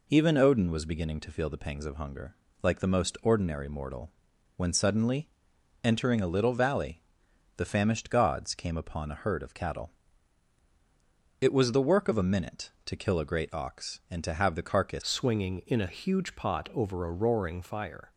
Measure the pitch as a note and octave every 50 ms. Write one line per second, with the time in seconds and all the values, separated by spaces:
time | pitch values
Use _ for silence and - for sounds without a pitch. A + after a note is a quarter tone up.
0 | _ _ C#3+ D3+ D#3 E3+ D#3 C#3 C3 C#3 C3+ A2+ F#2 E2+ D#2+ D#2 D2+ D#2 E2+ D2+
1 | E2+ D#2+ D#2 D#2 - - - - D#2+ D2 C#2+ D2 - D#2+ C#2+ C#2+ D2 D2+ C#2 D#2
2 | D2+ C#2+ C2+ C2+ - - - _ _ _ _ _ - F#2 E2+ - - F#2 F#2+ F#2
3 | E2+ - - - - A2+ A2+ G#2+ F#2+ E2+ D2+ C#2+ C#2 D2 D2 C#2+ C2+ C2+ C2 B1
4 | A#1 - _ _ _ _ _ _ _ _ _ - F2+ F2 E2+ - - G2 G2+ A2
5 | A2+ A#2+ C3 C#3+ D#3 _ _ _ _ _ _ _ _ _ _ _ - A#2 A2+ A2
6 | - B2+ A#2+ A2 F#2+ F2 E2 G2 G#2+ A#2+ B2 A#2 B2 C3+ C#3+ G#2+ D#2+ C#2 D#2+ _
7 | _ _ _ _ _ _ _ _ _ _ _ - F2+ - - G#2+ G2+ A2 A2+ -
8 | - - - A#2+ A#2 E2 C2+ B1+ - - - - - F2 E2 E2 D#2 - - E2
9 | D2+ D2 D#2 - - A2 F#2 D2 C#2+ C2 - - F#2 E2 D2 - A#1+ - _ _
10 | _ _ _ _ _ _ _ _ _ _ _ _ _ _ _ _ _ _ _ _
11 | _ _ _ _ _ _ _ _ C3+ C3 - C3+ C3 B2 A2+ C#3 C3 C#3 F#3 G3+
12 | - - - G#2+ F2+ F#2 G2+ G2 D2+ B1 - - - - _ _ _ - - -
13 | - - F#2 E2 D2+ D2 F2 E2 D2+ - - D#2 C2+ C2 - - - - - -
14 | _ _ F#3 E2+ - - E2+ D#2+ G2 F#2+ E2 E2 E2 - - G2+ F2+ - - C#2+
15 | - - - - - B2+ A2+ G#2+ F#2+ F#2 F#2 F2 - - C3+ A#2 G2 E2+ - -
16 | - F#3+ F#3+ F#3+ F#3 - - - - G#2+ F2+ D2+ D2+ - - C#3+ A2 F#2+ F#2+ F2
17 | F2 E2+ E2+ F2+ G#2+ A#2 A#2 A2 F#2+ E2 E2+ F2+ F2 - A2 G#2+ G#2 F2 - G1+
18 | - - _